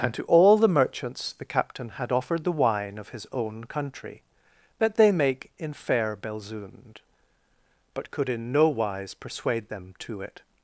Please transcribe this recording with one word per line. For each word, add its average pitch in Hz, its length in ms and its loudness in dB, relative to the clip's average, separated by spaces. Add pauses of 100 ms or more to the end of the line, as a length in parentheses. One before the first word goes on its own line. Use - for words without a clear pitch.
And 123 140 -2
to - 80 -8
all 190 340 8
the 214 100 4
merchants 135 680 0
the - 80 -12
captain 123 460 -4
had 127 200 -6
offered 151 320 -2
the 170 160 -2
wine 104 380 0
of 107 120 -14
his - 220 -12
own 113 340 -6
country, 135 580 -10 (560)
that 220 180 2
they 214 140 8
make 139 480 0
in 151 140 -6
fair 113 420 0
Belzoond, 104 840 -10 (920)
but - 160 -8
could 139 180 -4
in 117 240 -4
no 147 160 6
wise 104 460 -2
persuade 117 560 -4
them 95 320 -10
to 101 220 -10
it. - 180 -12 (240)